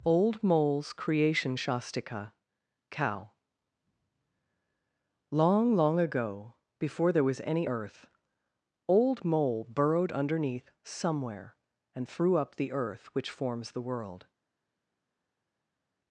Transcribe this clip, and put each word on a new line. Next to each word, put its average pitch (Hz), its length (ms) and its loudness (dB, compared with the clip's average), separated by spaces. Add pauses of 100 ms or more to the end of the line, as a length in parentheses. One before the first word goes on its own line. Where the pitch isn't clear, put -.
Old 196 380 2
Mole's 147 520 2
Creation 156 600 0
Shastika 120 760 -6 (580)
(Cow.) 107 420 -4 (2000)
Long, 202 460 4
long 160 240 4
ago, 117 540 -2 (240)
before 165 340 0
there 160 100 4
was 135 200 0
any 165 260 -2
earth, 113 400 -6 (840)
Old 233 380 2
Mole 143 380 0
burrowed 147 480 0
underneath 143 580 -2 (140)
Somewhere, 120 720 -6 (400)
and 127 120 -6
threw 175 300 0
up 147 220 -2
the 131 160 -4
earth 117 400 -6
which - 180 -4
forms 120 400 -6
the 127 100 -8
world. 113 460 -10 (1800)